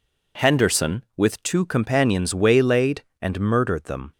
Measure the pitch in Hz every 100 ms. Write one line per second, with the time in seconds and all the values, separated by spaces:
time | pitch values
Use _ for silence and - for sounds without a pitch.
0 | _ _ _ - 131 143 107 - 78 104
1 | _ - 104 - - 175 180 135 110 131
2 | 131 95 87 95 107 127 127 123 131 143
3 | _ _ 95 92 101 117 120 80 - 67
4 | 69